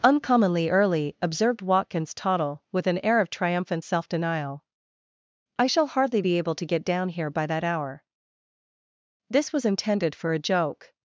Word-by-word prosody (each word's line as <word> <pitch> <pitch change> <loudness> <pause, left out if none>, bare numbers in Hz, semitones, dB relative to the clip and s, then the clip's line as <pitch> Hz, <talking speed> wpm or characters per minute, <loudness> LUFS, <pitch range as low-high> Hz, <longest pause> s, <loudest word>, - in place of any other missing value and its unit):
"Uncommonly 240 - +4
early," 180 -6 +2
observed 200 +7 0
Watkins 185 -4 0
Tottle, 155 -6 -2
with 185 -1 -2
an 180 -1 +2
air 230 +1 +5
of 195 -6 +1
triumphant 175 -1 -2
self 170 -2 -2
denial." 160 -4 -3 1.0
I 245 - +5
shall 315 +1 +3
hardly 260 -5 +1
be 185 -3 +1
able 165 -1 -1
to 175 - -6
get 165 0 -1
down 180 +1 -1
here 165 -4 -5
by 155 +1 -2
that 160 0 -2
hour." 150 -5 -3 1.3
(This 290 +4 +1
was 290 -6 -1
intended 200 -5 0
for 165 -1 -3
a 160 - +1
joke.) 165 0 -2
175 Hz, 160 wpm, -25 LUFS, 160-205 Hz, 1.3 s, air